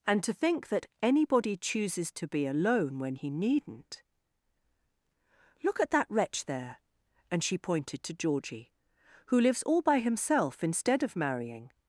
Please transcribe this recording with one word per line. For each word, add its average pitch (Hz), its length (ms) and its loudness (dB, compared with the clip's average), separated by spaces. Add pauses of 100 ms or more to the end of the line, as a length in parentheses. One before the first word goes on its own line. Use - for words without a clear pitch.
And 208 180 2
to 226 100 -2
think 320 360 0
that - 180 -2 (140)
anybody 247 540 4
chooses 185 580 -4
to - 140 -8
be 147 180 0
alone 147 540 0
when 131 160 -4
he 143 160 -6
needn't! 170 720 -2 (1600)
Look 392 180 -2
at - 120 2
that 294 180 2
wretch 208 360 0
there," 127 320 -8 (520)
and 175 140 0
she 185 140 -2
pointed 156 460 -4
to 165 100 -10
Georgie, 139 580 -4 (540)
"who 247 140 4
lives 247 240 4
all 320 180 2
by 285 180 4
himself 226 640 0
instead 240 400 0
of - 120 -6
marrying. 120 560 -4 (160)